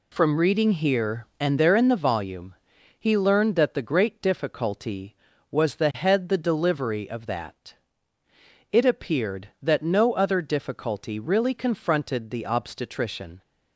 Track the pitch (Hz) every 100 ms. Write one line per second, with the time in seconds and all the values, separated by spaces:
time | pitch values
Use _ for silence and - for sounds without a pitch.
0 | _ - 156 147 175 202 220 165 151 123
1 | 107 117 - _ 143 139 160 208 254 233
2 | 143 113 98 92 92 - _ _ _ _
3 | 220 214 190 202 220 170 147 - 113 160
4 | 226 _ 190 180 135 - 113 101 117 98
5 | 101 _ _ _ _ 139 156 - 151 -
6 | 185 196 180 190 170 156 175 151 123 107
7 | 101 117 113 90 78 _ - _ _ _
8 | _ _ _ _ _ _ _ 220 254 240
9 | - 147 107 98 101 _ 139 151 160 190
10 | 233 202 190 190 151 143 - 123 123 104
11 | - 107 120 208 247 254 247 220 - 151
12 | - 127 113 120 101 120 - - 123 -
13 | 117 - 87 92 _ _ _